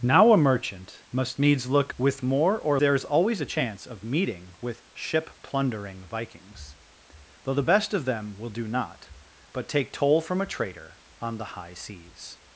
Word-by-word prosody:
Now 215 - +8
a - - +8
merchant 120 - 0
must 130 0 -2
needs 140 -3 +3
look 140 0 +2
with 140 +2 +1
more 150 +11 +2
or 145 -2 +1
there 140 0 +4
is 135 - 0
always 180 +7 +2
a - - -1
chance 110 -6 -3
of 110 -5 -14
meeting 110 - -3
with 120 -1 -7
ship 160 0 -2
plundering 105 -9 -4
Vikings, 95 -8 -10 0.7
though 135 - -2
the 140 +1 +1
best 210 +10 +3
of 170 -10 -1
them 105 -5 -3
will 120 +2 -8
do 115 +1 -6
naught 125 +3 -5 0.5
but - - -5
take 145 -2 0
toll 150 +3 +3
from 180 +3 -3
a 195 - -1
trader 95 - -7 0.2
on 115 -1 -6
the 110 - -7
high 90 -3 -12
seas. 90 -1 -13
125 Hz, 180 wpm, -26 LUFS, 105-145 Hz, 0.7 s, Now